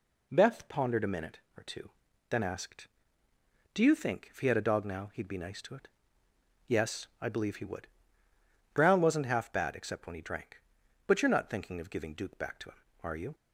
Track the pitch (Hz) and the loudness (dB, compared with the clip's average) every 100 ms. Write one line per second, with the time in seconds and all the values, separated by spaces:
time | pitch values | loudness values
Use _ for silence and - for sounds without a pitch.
0 | _ _ _ 135 226 226 - 147 139 117 | _ _ _ 6 6 4 -8 -2 0 0
1 | 101 90 78 - _ - - - - _ | 0 -4 -6 -14 _ -20 -14 -14 -14 _
2 | _ _ _ 117 95 90 - - - _ | _ _ _ -2 -2 -4 -10 -16 -20 _
3 | _ _ _ _ _ _ _ - 247 311 | _ _ _ _ _ _ _ 4 4 4
4 | - 92 - - 131 113 110 107 101 95 | 0 -6 -12 -2 2 4 4 2 0 -6
5 | 101 - 95 95 85 101 - 135 - _ | -8 -8 -8 -6 -8 -10 -14 -16 -18 _
6 | _ _ _ _ _ _ - 113 110 - | _ _ _ _ _ _ 0 2 2 -4
7 | - _ 120 113 107 - 98 95 - _ | -14 _ -6 -2 -4 -4 -10 -10 -12 _
8 | _ _ _ _ _ _ _ - 160 190 | _ _ _ _ _ _ _ 4 6 8
9 | 165 151 131 123 - 95 80 - - 92 | 4 2 0 -2 0 -2 -2 -6 -10 -10
10 | - 85 - 82 - - _ _ _ _ | -10 -12 -8 -8 -10 -20 _ _ _ _
11 | - 196 277 196 - 104 - 87 82 95 | 0 2 4 2 0 -6 -6 -8 -6 -8
12 | 80 76 92 - 73 - - - _ _ | -8 -8 -8 -6 -10 -10 -16 -18 _ _
13 | 82 80 107 156 _ | -8 -6 -8 -12 _